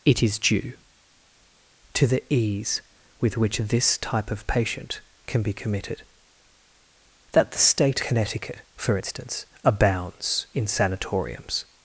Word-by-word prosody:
It 130 -6 +5
is 110 -2 +2
due 110 - +2 1.2
to 140 - +4
the 130 +1 0
ease 105 -5 0 0.4
with 120 0 0
which 115 +1 +1
this 115 +2 +3
type 110 -1 -3
of 105 0 -7
patient 120 -3 -2 0.3
can 120 - 0
be 105 -1 -2
committed 100 -2 -6 1.3
that - - +5
the - - -9
State 135 -1 +6
Connecticut, 110 -4 -2
for - - 0
instance, - - -6 0.2
abounds 95 -4 +2
in 105 - -2
sanatoriums. 100 -2 -2
110 Hz, 120 wpm, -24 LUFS, 105-120 Hz, 1.3 s, State